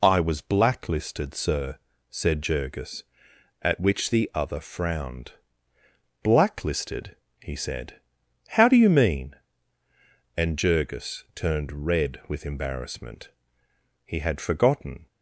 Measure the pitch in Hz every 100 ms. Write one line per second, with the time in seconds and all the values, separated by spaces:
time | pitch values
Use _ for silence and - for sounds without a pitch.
0 | 95 92 82 76 _ 98 117 123 - 80
1 | - - 69 - - 73 67 69 _ _
2 | _ - 85 78 - 76 67 - - -
3 | _ _ _ _ _ _ 85 87 95 101
4 | - 98 82 78 73 73 - - 87 80
5 | 67 62 60 _ _ _ _ _ _ _
6 | _ _ 107 120 208 - 80 - - 58
7 | - _ _ _ - 73 - 65 65 -
8 | _ _ _ _ _ - 233 247 220 156
9 | 110 71 65 - _ _ _ _ _ _
10 | _ _ _ - 85 78 90 82 71 -
11 | - - _ - 87 76 71 71 76 85
12 | 71 62 - 73 73 71 69 64 64 -
13 | 58 - - _ _ _ _ _ _ _
14 | _ 80 76 73 - 78 123 143 69 64
15 | - _